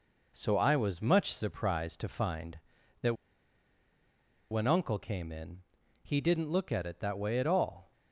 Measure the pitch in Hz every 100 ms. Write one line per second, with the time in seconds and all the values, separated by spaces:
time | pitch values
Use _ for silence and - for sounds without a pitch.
0 | _ _ _ - - 101 113 147 104 85
1 | 110 196 - - 104 - 104 82 82 -
2 | 104 - 101 80 82 82 _ _ _ _
3 | 120 117 _ _ _ _ _ _ _ _
4 | _ _ _ _ _ 113 110 180 - 107
5 | - 95 82 80 82 90 - _ _ _
6 | - 143 139 165 156 175 - 101 85 85
7 | 101 101 104 120 135 185 127 92 - _
8 | _